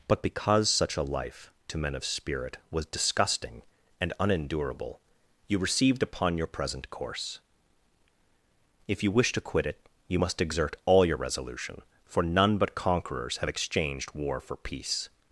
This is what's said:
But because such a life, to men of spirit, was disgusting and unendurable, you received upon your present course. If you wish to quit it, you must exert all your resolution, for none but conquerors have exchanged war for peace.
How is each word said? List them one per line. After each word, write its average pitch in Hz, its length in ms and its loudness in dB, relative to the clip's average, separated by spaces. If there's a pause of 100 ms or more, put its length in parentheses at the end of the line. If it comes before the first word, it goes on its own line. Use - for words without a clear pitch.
But - 160 2
because 104 460 2
such - 280 0
a 78 60 -2
life, 67 480 -6 (180)
to - 80 -6
men 73 180 -2
of 67 80 -8
spirit, 67 540 -6 (120)
was 80 160 -2
disgusting - 760 -2 (380)
and 90 200 -2
unendurable, 71 800 -2 (480)
you 101 120 0
received 123 440 2
upon 87 340 0
your 80 100 0
present 67 420 -6
course. - 500 -10 (1500)
If 101 160 -2
you 101 80 2
wish 117 220 4
to - 80 -2
quit - 240 0
it, - 220 -8 (200)
you 90 120 2
must 87 240 0
exert 78 340 0 (100)
all 95 200 10
your 78 120 0
resolution, 64 640 -8 (260)
for 90 160 0
none 95 340 6
but 95 160 2
conquerors 71 640 -2
have 76 120 -2
exchanged 73 640 -4
war 71 260 -4
for 69 160 -10
peace. - 540 -8 (220)